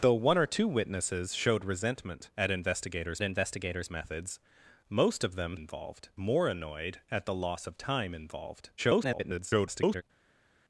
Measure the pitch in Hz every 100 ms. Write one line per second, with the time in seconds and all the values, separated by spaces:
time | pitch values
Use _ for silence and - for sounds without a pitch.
0 | 127 117 123 180 147 - 220 123 98 95
1 | - 92 90 - 123 107 95 90 110 -
2 | 95 82 - - 95 92 87 90 92 87
3 | 85 80 101 95 95 101 92 87 85 85
4 | - 80 92 - _ _ - - _ 104
5 | 196 - 104 92 85 85 78 78 82 -
6 | - - 98 147 165 90 78 76 85 95
7 | _ 107 - 92 87 87 - - - 135
8 | 95 85 80 73 - - - - 123 170
9 | - - - 87 92 110 98 - 185 92
10 | - _ _ _ _ _